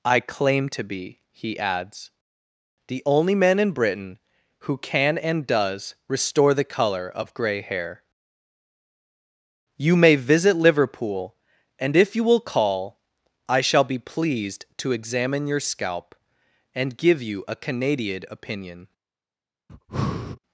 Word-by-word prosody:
"I 125 0 +4
claim 135 +2 0
to - - -6
be," 95 -2 -11
he 110 -2 -8
adds, 90 +3 -5 0.8
"the 130 +1 -7
only 155 +7 +3
man 185 0 +4
in 210 -1 +2
Britain 100 - -3 0.5
who 140 - -3
can 145 +4 +1
and 160 -4 -3
does 100 0 -1
restore 140 +2 +3
the 145 0 0
color 95 -8 -2
of 110 - -9
gray 105 -5 -2
hair. - - -7 1.7
You 160 +6 +3
may 165 -3 +9
visit 155 +9 +4
Liverpool, 125 - +2 0.4
and 135 +3 -2
if 195 +4 +5
you 230 - +1
will 235 +1 +5
call 100 - -2 0.5
I 130 +1 +4
shall 140 +2 +5
be 130 0 -5
pleased 115 -9 -4
to 135 - -3
examine 125 +5 -2
your 145 0 -1
scalp 90 -10 -5 0.6
and 130 0 -3
give 170 +3 +3
you 105 -5 -7
a 110 - -6
canadian 120 -8 -3
opinion. 95 -5 -11
130 Hz, 130 wpm, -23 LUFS, 105-150 Hz, 1.7 s, may